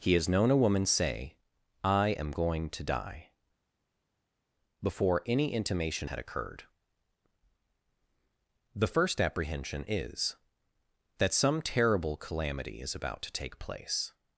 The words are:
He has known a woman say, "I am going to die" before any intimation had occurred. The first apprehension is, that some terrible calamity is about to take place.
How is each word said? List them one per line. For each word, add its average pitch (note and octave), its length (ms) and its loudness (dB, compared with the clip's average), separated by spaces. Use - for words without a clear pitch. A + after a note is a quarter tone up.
He F2+ 120 4
has E2+ 140 4
known F#2+ 220 6
a C#3 80 6
woman G2+ 300 4
say, F2+ 500 -2
"I G2 260 4
am D2+ 220 -2
going D#2+ 400 0
to - 120 -10
die" C#2 460 -4
before F#2 460 2
any C3+ 260 2
intimation E2+ 560 -2
had C#2+ 120 -6
occurred. - 460 -8
The G#2 120 0
first E3+ 340 0
apprehension D2+ 680 -2
is, - 480 -4
that - 140 4
some D3+ 280 2
terrible G2 560 2
calamity C#2 640 -4
is - 140 -8
about A#1+ 260 -6
to - 100 -10
take - 280 -8
place. - 540 -6